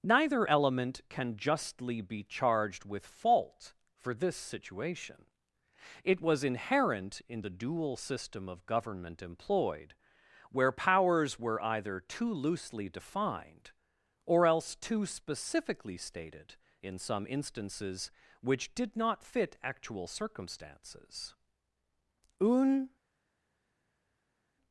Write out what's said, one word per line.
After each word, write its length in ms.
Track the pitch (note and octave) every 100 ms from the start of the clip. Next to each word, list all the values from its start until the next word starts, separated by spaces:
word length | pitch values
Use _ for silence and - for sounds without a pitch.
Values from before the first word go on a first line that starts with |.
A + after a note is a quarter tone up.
Neither 460 | G3 B3 D#4 C4 G#3
element 540 | D3 C#3 B2+ B2 B2+ _
can 260 | - B2
justly 640 | G#2 C#3+ D#3 - - B2 A#2
be 240 | F#2 G#2+
charged 640 | G2+ - B2+ A2 G#2+ -
with 200 | G2 G2+
fault 680 | - - A3+ A3+ C#2+ _ - _ _
for 180 | _ -
this 240 | A#2 F3+ -
situation; 880 | - G#2+ - F#2 D3 F3+ - - _ _ _ _ _ _ - -
it 160 | - F#3+
was 200 | E3 D3+
inherent 800 | C#3 B2 - C#4 A#3 G#2+ F#2+ - -
in 140 | A#2
the 100 | G2+
dual 460 | F2+ A#2+ E3 D3+ B2
system 520 | - C3 - G#2+ F#2+
of 200 | F2+ -
government 560 | A#2 A2+ F#2+ E2+ E2+
employed, 720 | F2+ E2+ - G3 A2+ D2+ D2+ - _ _ _ - -
where 200 | C3 C3
powers 680 | C3 - F#3+ F3+ E3+ C#3+ -
were 200 | A#2 A2
either 360 | A2 A2 G#2 F#2
too 320 | - - A#3
loosely 580 | F3+ C#3+ E3+ - A2 G2
defined, 840 | - - G3 G#3 F#2 D2+ D#2 - _ _ _ _ _
or 220 | - E3+ E3+
else 300 | D#3+ - -
too 320 | - A3 G3+
specifically 920 | - - C#3+ - E4 D#4 F#3 A2 F2+
stated 600 | - F2 D#2+ D2+ D2+ - _ _
in 160 | G2 F#2
some 280 | - G#2 G2+
instances 840 | C#3 C#3+ - G2+ - G2 F#2 - _ _ _
which 320 | A#2+ C3 -
did 240 | - A#3+ A3
not 260 | A3+ A3
fit 320 | - B3+ F#3 -
actual 460 | B2+ - - G#2 F2
circumstances. 1300 | - A3 - F#2 - D#2 C#2+ - - - - - _ _ _ _ _ _ _ _ _ _ _
Un 480 | G#3 B3 C4+ C4+ C4 _ _ _ _ _ _ _ _ _ _ _ _ _ _ _ _ _ _